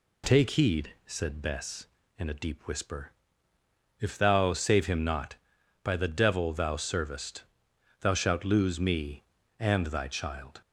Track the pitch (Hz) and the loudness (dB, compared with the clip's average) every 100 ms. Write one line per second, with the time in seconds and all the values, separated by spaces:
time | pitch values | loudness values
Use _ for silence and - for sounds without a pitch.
0 | _ _ - 135 131 - 139 78 71 - | _ _ 4 6 6 2 2 2 -4 -16
1 | - - 80 76 76 71 - - - _ | -14 -6 -6 -4 -6 -6 -8 -12 -16 _
2 | _ - 80 76 82 76 - 76 - 73 | _ -8 -8 -6 -6 -6 -8 -8 -8 -12
3 | 69 _ _ _ _ _ _ _ _ _ | -14 _ _ _ _ _ _ _ _ _
4 | 101 - 101 98 92 87 - 104 92 82 | -8 2 4 6 4 2 4 4 4 -2
5 | 80 78 69 - _ _ _ _ - 90 | 0 -2 -6 -16 _ _ _ _ -4 -2
6 | 90 80 110 92 85 78 80 76 - 90 | -2 2 2 4 -2 -2 -2 -2 -2 -4
7 | 76 71 - - _ _ _ _ _ _ | -4 -8 -12 -14 _ _ _ _ _ _
8 | 98 95 95 87 95 104 95 85 92 85 | 0 2 0 0 2 2 2 0 0 0
9 | 73 78 _ _ _ _ 110 101 78 73 | -4 -12 _ _ _ _ 0 2 0 -4
10 | 67 - 80 69 67 - _ | -6 -6 -6 -8 -14 -20 _